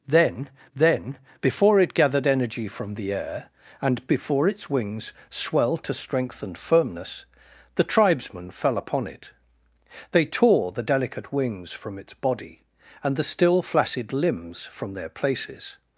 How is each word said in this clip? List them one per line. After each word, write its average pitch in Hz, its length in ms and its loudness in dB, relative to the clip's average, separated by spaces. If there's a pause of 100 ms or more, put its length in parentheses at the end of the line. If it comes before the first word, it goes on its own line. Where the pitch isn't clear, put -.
Then 139 420 2 (260)
then, 135 420 2 (240)
before 208 380 4
it 180 140 4
gathered 139 340 2
energy 123 400 0
from 101 280 -8
the 101 180 -4
air 85 360 -6 (320)
and 127 260 -2
before 143 400 0
its - 220 -4
wings 110 440 -4 (160)
swelled 143 560 -2
to 139 80 -4
strength 127 500 -4
and 92 140 -10
firmness, 117 680 0 (500)
the - 80 0
tribesmen 127 680 0
fell 127 260 0
upon 110 300 -4
it. - 240 -16 (800)
They 165 140 6
tore 151 460 4
the 117 120 -6
delicate 131 500 -2
wings 113 400 -2
from 98 240 -10
its - 160 -16
body 120 480 -4 (420)
and 139 140 0
the 160 60 -2
still 175 400 2
flaccid 127 500 -2
limbs 110 520 -4
from - 280 -10
their 90 160 -8
places. - 680 -6 (220)